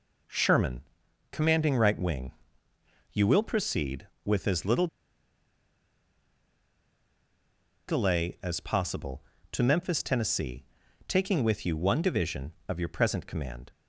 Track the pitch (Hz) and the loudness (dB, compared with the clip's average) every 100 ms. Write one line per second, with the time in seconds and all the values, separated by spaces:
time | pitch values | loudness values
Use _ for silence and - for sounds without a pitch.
0 | _ _ _ - - 139 78 62 - _ | _ _ _ -4 2 4 4 -2 -10 _
1 | _ _ _ - 156 160 151 131 107 - | _ _ _ -2 2 4 2 4 4 4
2 | 90 69 64 - _ _ _ _ _ _ | -2 -2 -6 -12 _ _ _ _ _ _
3 | _ 104 101 165 220 220 - - 69 67 | _ 0 4 4 2 -4 -2 -4 -4 -6
4 | - _ - 101 104 90 95 127 180 _ | -12 _ -2 0 2 0 2 2 0 _
5 | _ _ _ _ _ _ _ _ _ _ | _ _ _ _ _ _ _ _ _ _
6 | _ _ _ _ _ _ _ _ _ _ | _ _ _ _ _ _ _ _ _ _
7 | _ _ _ _ _ _ _ _ - 151 | _ _ _ _ _ _ _ _ -4 0
8 | 101 87 85 - 90 82 - 101 90 78 | 2 2 0 -4 -6 -6 -2 -2 0 -6
9 | 71 65 _ _ _ - 123 165 - 160 | -8 -10 _ _ _ 0 2 2 0 -6
10 | - 123 110 - 71 62 - _ _ _ | -2 -2 -2 -4 -6 -8 -16 _ _ _
11 | - 180 190 175 113 104 90 80 90 127 | -2 -2 0 0 2 0 -2 0 2 2
12 | 175 123 80 73 71 - - 87 85 - | 0 0 -2 -4 -8 -12 -8 -4 -4 0
13 | 117 92 - 82 67 60 62 _ | 0 0 -6 -6 -6 -8 -14 _